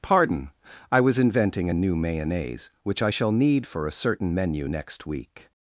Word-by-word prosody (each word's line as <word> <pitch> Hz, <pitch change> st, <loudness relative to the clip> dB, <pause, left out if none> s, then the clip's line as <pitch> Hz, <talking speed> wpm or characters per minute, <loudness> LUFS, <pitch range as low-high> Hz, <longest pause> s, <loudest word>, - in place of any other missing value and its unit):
'Pardon! 65 Hz, +1 st, +3 dB, 0.4 s
I 130 Hz, -, +7 dB
was 130 Hz, 0 st, +4 dB
inventing 110 Hz, -7 st, +2 dB
a 85 Hz, -, -1 dB
new 90 Hz, 0 st, +1 dB
mayonnaise, 80 Hz, -5 st, -4 dB
which 100 Hz, +3 st, -2 dB
I 105 Hz, -, +3 dB
shall 105 Hz, +1 st, +1 dB
need 135 Hz, +2 st, +3 dB
for 75 Hz, -2 st, -5 dB
a 75 Hz, -, -4 dB
certain 90 Hz, -2 st, -1 dB
menu 80 Hz, -6 st, -2 dB
next 75 Hz, +1 st, -7 dB
week. -, -, -10 dB
90 Hz, 180 wpm, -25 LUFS, 80-110 Hz, 0.4 s, I